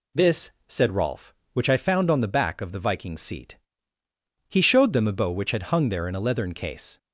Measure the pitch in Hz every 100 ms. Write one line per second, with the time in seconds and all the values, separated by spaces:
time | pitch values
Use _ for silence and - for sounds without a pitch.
0 | _ 135 180 160 - _ _ - 120 95
1 | 78 - - _ _ - 120 131 - 185
2 | 175 147 107 139 90 - 92 95 104 95
3 | 90 80 - 76 60 - _ _ _ _
4 | _ _ _ _ _ 190 175 254 269 131
5 | 107 98 92 90 101 110 90 170 139 90
6 | 87 95 113 120 92 85 85 65 - -
7 | _